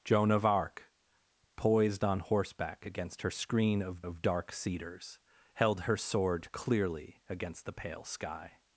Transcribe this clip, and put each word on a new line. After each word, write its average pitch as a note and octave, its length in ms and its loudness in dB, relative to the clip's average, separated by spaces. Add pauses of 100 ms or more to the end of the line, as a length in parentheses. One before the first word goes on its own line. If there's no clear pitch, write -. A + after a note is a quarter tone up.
Joan G#2+ 280 6
of G#2 120 4
Arc, G2+ 480 2 (640)
poised G#2+ 480 4
on F#2+ 180 2
horseback F#2 680 -2
against F2 340 -8
her A#2 100 0
screen G#2+ 520 2
of F#2 200 -6
of E2+ 220 -10
dark F2 300 0
cedars, F2 680 -8 (340)
held G#2+ 280 2
her G#2+ 140 2
sword F#2 560 0
clearly F#2 760 -2
against F2 360 -8
the - 60 -8
pale D#2+ 320 -10
sky. - 540 -10 (180)